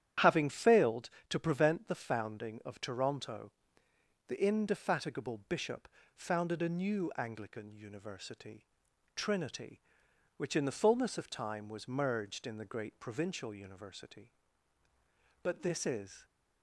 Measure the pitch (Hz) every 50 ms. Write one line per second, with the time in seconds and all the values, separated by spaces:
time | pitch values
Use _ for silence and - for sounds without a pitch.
0 | _ _ _ - - 180 160 165 147 139 - - - 233 233 214 156 113 113 123
1 | - - - - _ _ - 147 - 165 147 123 156 151 165 - - - 180 -
2 | - - 131 117 110 110 107 104 117 113 107 117 - 127 113 - - - 123 120
3 | 131 139 143 131 - - 113 104 107 104 _ _ _ _ _ _ _ _ _ _
4 | _ _ _ _ _ - - - 196 202 214 220 214 202 202 - - - 180 143
5 | - 156 135 139 110 131 117 104 101 _ 175 - - - - - _ - _ -
6 | - _ _ - - - 180 170 175 170 175 156 170 170 170 175 185 202 208 202
7 | 175 - - - 123 117 113 107 104 95 - 113 104 104 104 104 107 104 101 101
8 | 98 110 98 92 - - 117 _ - 110 110 107 _ _ _ _ _ _ _ _
9 | _ _ _ - - 214 208 190 156 120 - - - - - _ _ _ _ _
10 | _ _ _ _ _ _ _ - 147 - - 165 143 135 - - - 214 233 247
11 | 262 208 - - - - - - 123 107 107 107 104 104 110 104 - - 127 139
12 | 143 131 120 113 104 98 95 - - 123 107 107 110 98 - 113 107 - _ _
13 | - 127 110 113 165 190 180 - - 113 104 101 98 95 95 92 107 98 - -
14 | - - - 107 98 - _ _ _ _ _ _ _ _ _ _ _ _ _ _
15 | _ _ _ _ _ _ _ _ _ 180 170 170 - 175 165 - - 175 131 104
16 | 98 101 - - - _ _ _ _ _ _ _